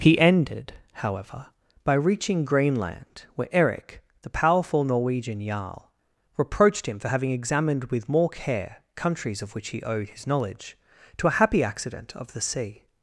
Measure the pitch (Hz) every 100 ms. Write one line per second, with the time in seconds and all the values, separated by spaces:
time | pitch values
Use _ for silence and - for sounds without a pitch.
0 | 156 - 165 185 139 104 127 - _ -
1 | 107 95 98 127 - _ _ _ - 139
2 | 160 208 - 180 135 139 143 127 90 -
3 | - - - - 123 180 147 - - -
4 | _ _ - - 160 185 175 151 139 123
5 | 123 127 117 104 104 104 92 - _ _
6 | _ _ _ - 139 - 208 202 - 101
7 | 123 131 131 127 120 147 156 143 123 120
8 | 110 151 170 - - 113 90 - _ -
9 | 175 165 123 101 101 113 - 113 - 110
10 | 104 - - 135 104 - - - _ _
11 | - - 170 - 220 202 110 - 123 -
12 | 113 - - 113 - 139 107 104 _ _